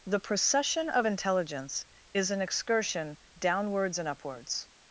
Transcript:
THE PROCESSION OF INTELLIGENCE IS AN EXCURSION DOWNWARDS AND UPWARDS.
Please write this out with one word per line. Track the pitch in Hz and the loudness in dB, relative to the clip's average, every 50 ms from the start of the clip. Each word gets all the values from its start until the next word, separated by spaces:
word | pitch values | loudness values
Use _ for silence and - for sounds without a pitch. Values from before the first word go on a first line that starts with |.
| _ | _
THE | 190 196 202 | 0 0 0
PROCESSION | - - 214 196 - - - 277 285 - - 330 320 320 | 0 0 0 2 2 4 4 4 2 2 0 0 -2 2
OF | - 247 226 | 2 2 4
INTELLIGENCE | 220 202 185 - 196 190 185 170 160 151 135 135 143 - - - - - - - - - | 2 0 0 2 2 2 2 2 0 -4 -6 -6 -6 -8 -8 -8 -10 -20 -20 -20 -2 -2
IS | 202 190 185 | 0 0 0
AN | 202 196 | 0 -2
EXCURSION | 190 185 - - - - 226 220 208 - - 175 156 151 151 - - - - - | -2 -2 -2 -4 0 2 2 2 2 0 -2 -4 -4 -4 -8 -12 -18 -20 -8 0
DOWNWARDS | - 175 175 196 208 208 202 196 190 185 170 | 2 2 2 2 0 0 0 0 0 0 0
AND | 180 160 | -2 -4
UPWARDS. | 151 143 - - 143 131 120 - - - - - - - - - - | -4 -6 -6 -8 -10 -10 -10 -8 -6 -6 -6 -6 -10 -20 -20 -20 -20